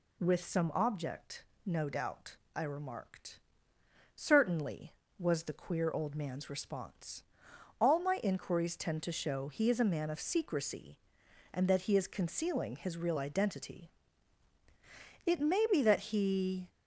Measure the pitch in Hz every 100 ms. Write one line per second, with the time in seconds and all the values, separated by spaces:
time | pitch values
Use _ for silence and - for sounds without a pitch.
0 | _ _ 175 180 - 180 170 - 233 196
1 | 156 85 _ - - _ - 170 147 143
2 | 123 - - - _ - 151 143 143 117
3 | - - - - _ _ _ _ _ _
4 | _ - - 294 220 165 139 - - _
5 | _ - 175 165 156 143 - 165 160 -
6 | 151 147 143 131 - 143 - 139 90 -
7 | - - _ _ - - - _ 240 330
8 | 370 370 202 185 - 170 170 - - 156
9 | 170 165 151 135 139 - 220 233 220 165
10 | 156 151 - 339 302 143 - - - 143
11 | _ _ _ - - - 185 185 - 196
12 | 180 - 170 - 339 285 113 127 185 165
13 | 170 156 139 165 202 - - - 170 _
14 | _ _ _ _ _ _ - _ - -
15 | - - - 349 302 392 440 320 214 196
16 | - 214 196 190 185 185 180 _